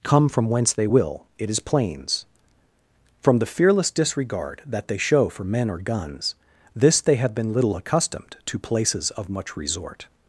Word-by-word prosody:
Come 145 0 +5
from 120 -4 0
whence 120 0 +3
they 110 -1 0
will, 125 +4 +2
it 110 - -5
is 110 - +1
plains, 105 - -1 1.0
from 130 -3 +5
the 115 - 0
fearless 190 +1 +4
disregard 150 -6 -3
that - - -6
they - - -4
show - - +4
for 100 - -11
men 115 +4 -1
or 85 - -6
guns, 90 - -5 0.4
this 150 +4 +6
they - - +4
have 125 -3 -1
been 115 -2 -3
little 115 -4 +1
accustomed - - -2
to - - -4
places 110 -1 0
of 110 -5 -10
much 95 -1 -8
resort. 75 -2 -6
115 Hz, 175 wpm, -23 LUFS, 105-135 Hz, 1.0 s, this